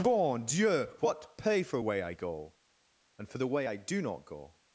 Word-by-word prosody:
Bon 180 - +4
Dieu! 195 - +4
what, - - -1
pay 215 -3 +3
for 175 - -2
way 105 -5 0
I 85 -1 -5
go! 80 -3 -8 0.6
and 105 - -12
for - - -10
the 130 - +1
way 140 +1 0
I 105 -6 -3
do 190 - -2
not - - -5
go! - - -15
130 Hz, 200 wpm, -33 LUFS, -, 0.6 s, Bon